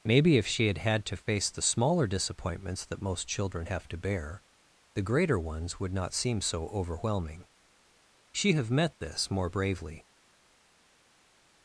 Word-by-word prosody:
Maybe 140 +7 +7
if - - +2
she 115 - +3
had 100 -6 0
had 110 +1 +1
to 100 -2 -4
face 105 +1 +1
the - - -10
smaller 155 +4 +4
disappointments 95 0 -3
that - - -9
most 95 -3 -3
children 90 -4 -3
have 90 0 -6
to 85 - -8
bear, 95 -1 -5 0.5
the 105 - -1
greater 130 - +3
ones 80 +1 -6
would 95 -2 -4
not 90 -2 -3
seem 120 -5 +1
so 85 -3 -1
overwhelming. 90 -2 -4 0.9
She 200 -2 +4
have 135 -8 0
met 155 +4 +2
this - - -2
more 95 -3 -1
bravely." 90 -4 -3
95 Hz, 155 wpm, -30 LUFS, 85-110 Hz, 0.9 s, Maybe